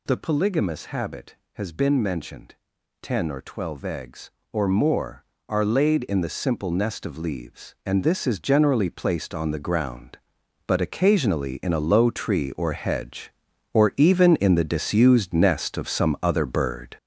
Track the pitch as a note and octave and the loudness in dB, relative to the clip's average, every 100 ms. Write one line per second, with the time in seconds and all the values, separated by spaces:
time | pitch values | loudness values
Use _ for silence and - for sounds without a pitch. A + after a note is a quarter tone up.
0 | - A#2+ - D3 G3+ F3 G2 D#2 - C3+ | -2 -4 -2 -2 0 0 -2 -4 -8 -6
1 | G2+ C#2 - _ _ - F#2+ D#2+ C#3 C#3 | -6 -8 -16 _ _ -8 -8 -2 0 2
2 | G2+ F2 - B1+ A#1 - _ _ _ _ | 0 -2 -6 -14 -16 -20 _ _ _ _
3 | - A#2+ E2 C2+ - - F2 D2 F#2 D2+ | -4 -2 -2 -4 -10 -8 -6 -6 -8 -8
4 | B1+ - - _ _ G#2+ G2 G2 D3+ A2 | -10 -18 -20 _ _ -2 0 2 2 0
5 | B1 B1+ _ _ _ G#2+ G#2 B2 D3+ D#3 | -4 -10 _ _ _ -2 0 2 2 0
6 | - G2 E2+ - C#3 A#2 F#2 F2+ G#2+ - | 0 -2 -2 -4 -4 -2 -2 -2 -2 -4
7 | F2 D2 E2 C2 A#1 - - _ G2+ G2 | -10 -6 -6 -6 -10 -18 -20 _ -2 0
8 | C3+ F#3 - G2 - C#3 D3 B2+ F#2 - | 2 0 -2 -4 2 2 4 2 -2 -2
9 | A2 E2+ - E2 D#2+ D2+ D2+ E2+ C2+ B1 | -2 -2 -4 -6 -4 -4 -2 -2 -2 -8
10 | A#1+ - _ _ _ _ - F2+ F2+ - | -16 -20 _ _ _ _ -2 -2 -2 0
11 | F#3+ G#3 B2+ D#2 C#2 C2 F2+ D#2+ D2+ G#2 | 2 2 2 0 -2 -4 -2 0 4 4
12 | A#2+ - - F#2+ C#2 - E2+ D2+ - C#2 | 4 0 -2 0 -2 -2 -4 -2 -2 -4
13 | A#1 - - _ _ _ _ A2 G#2+ - | -4 -14 -18 _ _ _ _ 4 4 4
14 | D#3 F3+ F3+ E3+ G2 E2+ D#2 D#2+ - G#2+ | 4 6 6 6 4 4 2 -2 0 4
15 | B2+ B2 G2 E2 F#2+ D2 - - C#2+ - | 6 6 2 2 2 2 -4 -8 -6 0
16 | E2 C#2+ F2 E2 C#2 D#2 C2 A#1+ A#1+ - | 0 2 0 0 -2 -2 -2 -4 -14 -20